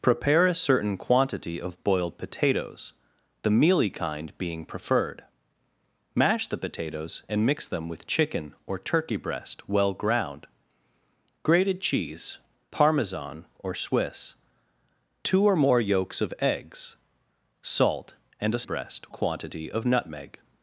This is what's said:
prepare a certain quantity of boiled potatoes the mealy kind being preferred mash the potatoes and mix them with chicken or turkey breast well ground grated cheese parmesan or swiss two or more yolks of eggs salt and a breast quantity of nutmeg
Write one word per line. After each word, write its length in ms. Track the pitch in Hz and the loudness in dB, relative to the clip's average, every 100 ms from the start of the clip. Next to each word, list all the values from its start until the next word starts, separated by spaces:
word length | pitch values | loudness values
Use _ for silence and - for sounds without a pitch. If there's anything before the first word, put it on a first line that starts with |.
prepare 460 | - 117 139 156 180 | 4 2 2 4 4
a 80 | |
certain 420 | 170 - 120 104 95 | 2 2 2 2 -4
quantity 640 | - 127 135 92 87 82 | 2 4 4 -2 -6 -6
of 200 | 87 - | -6 -4
boiled 340 | - 92 87 - | 0 2 0 -6
potatoes 760 | 95 - 143 104 55 50 - _ _ _ _ _ | -12 0 0 0 -2 -12 -16 _ _ _ _ _
the 80 | 107 | 2
mealy 400 | 110 156 185 107 | 4 6 4 2
kind 440 | - 82 76 78 - | 0 -4 -4 -8 -6
being 260 | 87 82 | -6 -6
preferred 600 | 82 90 - 127 82 - - _ _ _ _ _ _ _ _ | -8 -10 0 0 0 -8 -20 _ _ _ _ _ _ _ _
mash 320 | 120 147 226 - | 2 2 2 -4
the 100 | 85 | -4
potatoes 640 | 90 - 82 78 80 - - | -6 -6 -6 -6 -8 -10 -4
and 160 | 104 | 0
mix 220 | 113 147 - | 0 0 -4
them 200 | 87 82 | -4 -4
with 200 | 82 - | -8 -4
chicken 480 | - 151 92 76 - | -2 0 -2 -6 -14
or 140 | - 95 | -8 -8
turkey 380 | - 165 156 95 | -2 -2 0 -4
breast 520 | 80 67 - - - | -2 -6 -6 -10 0
well 240 | 101 101 | 2 2
ground 540 | 92 104 117 82 71 - _ _ _ _ _ _ _ _ _ | 0 0 0 0 -8 -16 _ _ _ _ _ _ _ _ _
grated 380 | - 170 190 185 | 2 4 4 0
cheese 580 | - 117 76 80 - - _ _ _ | 0 -2 -2 -8 -10 -12 _ _ _
parmesan 720 | - 151 151 104 90 71 78 - _ | 2 4 4 0 -4 -6 -10 -16 _
or 160 | 95 | -6
swiss 580 | 90 - 123 87 - - - _ _ _ _ _ _ _ _ | -6 0 0 0 -4 -8 -10 _ _ _ _ _ _ _ _
two 240 | - 190 | 0 4
or 100 | 208 | 4
more 240 | 180 139 123 | 6 6 4
yolks 400 | 104 95 95 - | 4 2 0 -2
of 140 | 98 - | -2 0
eggs 560 | 139 90 78 - - - _ _ _ _ _ _ | 0 0 -6 -10 -10 -12 _ _ _ _ _ _
salt 540 | - - 117 73 - - _ _ | -4 2 2 2 -8 -20 _ _
and 160 | 107 | -2
a 120 | 117 | -2
breast 520 | - 78 64 - - | -2 -6 -4 -10 -10
quantity 640 | - 92 82 82 80 80 | -2 -2 -2 -6 -8 -6
of 140 | 110 | -2
nutmeg 540 | 120 123 80 73 69 - _ _ | 2 0 -2 -12 -12 -18 _ _